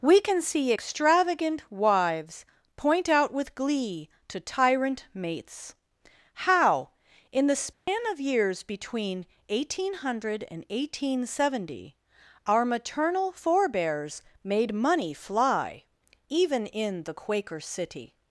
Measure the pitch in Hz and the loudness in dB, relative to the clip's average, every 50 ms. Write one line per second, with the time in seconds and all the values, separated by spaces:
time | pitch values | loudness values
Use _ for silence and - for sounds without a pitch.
0 | 247 277 359 403 403 415 392 349 311 - - 311 269 254 226 - - - - - | 8 8 8 8 6 4 0 2 0 0 -2 0 2 2 0 0 -2 -10 -4 2
1 | 302 302 330 359 370 359 349 - 330 320 311 302 - _ 208 190 208 214 202 190 | 4 6 6 6 4 2 0 -2 -2 -2 -2 -4 -8 _ -4 2 4 4 4 4
2 | 180 170 165 160 156 165 - - - _ _ _ _ _ _ - - 294 311 359 | 4 2 0 -2 -6 -10 -16 -20 -20 _ _ _ _ _ _ -2 2 2 2 2
3 | 359 330 311 294 294 - - 277 277 - _ - 262 277 294 277 254 214 180 160 | 4 4 4 4 4 2 0 -4 -4 -4 _ -4 -2 0 0 0 -2 -4 -6 -8
4 | 151 _ _ _ _ - - 185 - - - - 262 254 262 262 262 269 269 - | -10 _ _ _ _ -12 -12 -12 -12 -8 0 2 4 4 4 2 0 -2 -4 -6
5 | - _ _ 190 180 170 165 135 - - - - - - - _ _ _ _ _ | -10 _ _ -8 -6 -6 -6 -8 -10 -14 -18 -18 -18 -18 -20 _ _ _ _ _
6 | _ - _ _ _ _ _ - - 370 370 359 311 214 160 135 139 - _ _ | _ -20 _ _ _ _ _ -4 2 2 4 6 6 6 4 4 -2 -8 _ _
7 | _ _ _ _ _ _ - 262 277 285 277 - - - _ _ _ 359 392 453 | _ _ _ _ _ _ 0 2 2 2 2 0 -2 -10 _ _ _ -2 -2 -2
8 | 480 466 392 277 277 277 262 233 208 190 185 - - - 208 196 - - - 226 | -2 -4 -4 -2 -2 0 2 2 2 2 0 -4 -8 -10 -10 -10 -8 -8 -6 -4
9 | 214 196 185 185 175 _ _ _ _ - 208 240 294 - - - 370 392 392 349 | -4 -4 -4 -6 -8 _ _ _ _ -4 -2 -2 -2 -4 -4 -4 -4 -4 -4 -4
10 | 277 269 240 220 208 220 214 214 - - 170 165 - _ - 240 294 294 - - | -4 -4 -4 -4 -4 -6 -6 -6 -8 -10 -12 -14 -10 _ -6 -6 -6 -6 -6 -6
11 | 277 269 262 254 247 233 - - 285 285 269 233 180 156 135 92 92 143 _ _ | -2 -2 -2 -2 -4 -4 -2 0 0 0 0 -4 -6 -8 -10 -12 -12 -16 _ _
12 | _ _ _ _ - - _ _ _ - 208 233 240 247 240 233 240 - - 285 | _ _ _ _ -20 -20 _ _ _ 2 2 2 2 2 -2 -4 _ -6 -4 -2
13 | 302 330 359 381 381 381 359 - - 339 339 381 403 330 214 185 170 160 151 147 | 0 0 0 0 -2 -4 -6 -4 0 2 4 4 2 2 0 0 0 0 0 -2
14 | 147 151 - - - - _ _ _ 190 202 214 240 214 208 208 233 302 359 330 | -4 -8 -10 -14 -18 -20 _ _ _ -2 0 0 2 0 0 0 2 2 2 2
15 | 202 160 143 - - - 196 220 254 269 220 165 131 85 82 117 _ _ _ _ | 0 -4 -8 -10 -10 -4 0 2 2 2 2 0 -2 -4 -10 -14 _ _ _ _
16 | _ _ _ _ _ _ 277 330 370 311 277 240 214 - - 214 220 208 190 175 | _ _ _ _ _ _ 0 0 2 2 2 -2 -2 -4 -4 -4 -2 -2 -4 -4
17 | 156 - 156 - - - 208 208 202 - 165 156 - - - - 175 - - 143 | -6 -8 -10 -8 -4 -2 -2 -2 -2 -6 -10 -12 -10 -10 -6 -6 -6 -6 -8 -14
18 | 113 - _ _ _ _ | -14 -16 _ _ _ _